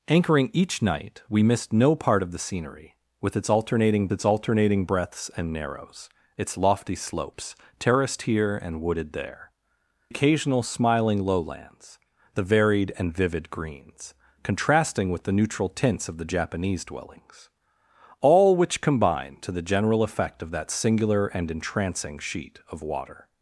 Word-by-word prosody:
Anchoring 155 -4 +4
each 180 -2 0
night, 105 -4 -2
we 105 0 +3
missed 115 +1 +2
no 130 +8 +5
part 100 -10 +2
of 90 - -9
the 85 - -10
scenery, 80 -8 -9 0.2
with - - -2
its - - -2
alternating 110 -2 +3
its 100 - -2
alternating 105 -2 +2
breadths 90 0 -3
and 85 -2 -5
narrows, 75 -3 -10 0.3
its - - -5
lofty 95 +2 +1
slopes, - - -8 0.2
terraced 130 +1 +2
here 105 -3 0
and 85 -5 -8
wooded 80 -2 -4
there, - - -10 0.6
occasional 145 -4 +2
smiling 115 -3 +2
lowlands, 95 -4 -5 0.3
the 105 - -2
varied 105 -1 +3
and 85 -3 -4
vivid 85 -4 -2
greens, 75 -5 -12 0.3
contrasting 120 - +1
with 85 - -5
the 100 - -3
neutral 105 +2 0
tints - - -1
of 80 - -10
the 80 - -8
Japanese 85 +1 -3
dwellings; - - -17 0.7
all 190 +2 +8
which 175 0 +1
combine 70 - +1
to 100 - -8
the 90 -1 -5
general 110 +5 +2
effect 110 0 -3
of 80 - -9
that 80 -2 -6
singular 110 -3 +2
and 85 -4 -5
entrancing 80 -2 -4
sheet - - -8
of 80 - -11
water. 75 -1 -9
100 Hz, 150 wpm, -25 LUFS, 85-115 Hz, 0.7 s, all